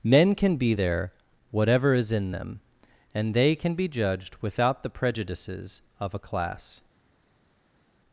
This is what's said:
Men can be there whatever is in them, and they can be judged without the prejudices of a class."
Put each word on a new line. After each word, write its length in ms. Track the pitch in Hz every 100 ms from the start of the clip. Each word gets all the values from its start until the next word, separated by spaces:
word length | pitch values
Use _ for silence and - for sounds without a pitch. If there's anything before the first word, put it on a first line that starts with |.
Men 320 | 113 139 185
can 220 | 202 196 151
be 160 | 120
there 420 | 104 90 85 92 _ _ _ _
whatever 440 | 107 107 123 139
is 180 | 127 107
in 200 | 110 95
them, 300 | 90 - - _ _ _ _ _
and 180 | 107 110
they 220 | 110 139
can 200 | 156 170
be 140 | 170 185
judged 480 | 127 101 95 98 -
without 420 | 110 - 123 135
the 60 | 131
prejudices 920 | - 127 113 92 87 - 92 95 - _ _
of 140 | 101
a 60 | 101
class." 640 | - 95 85 - - - _ _ _ _ _ _ _ _ _ _ _ _ _